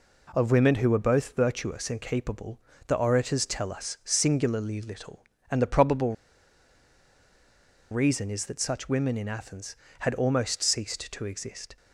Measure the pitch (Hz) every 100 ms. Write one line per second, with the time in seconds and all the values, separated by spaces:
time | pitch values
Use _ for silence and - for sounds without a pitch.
0 | _ _ - 135 117 127 135 127 120 113
1 | 117 131 - - 123 - 107 85 - 113
2 | - 123 - 107 - 113 _ - - 127
3 | 117 123 - 135 - - 98 - - -
4 | - - 151 143 131 113 107 107 110 98
5 | - - _ _ _ 131 120 - 139 135
6 | 127 110 _ _ _ _ _ _ _ _
7 | _ _ _ _ _ _ _ _ _ 113
8 | 143 131 101 104 - - - 127 - 131
9 | 139 113 104 107 - 98 - - - -
10 | 135 - 127 135 117 - - - 110 -
11 | - - 104 98 - - - - _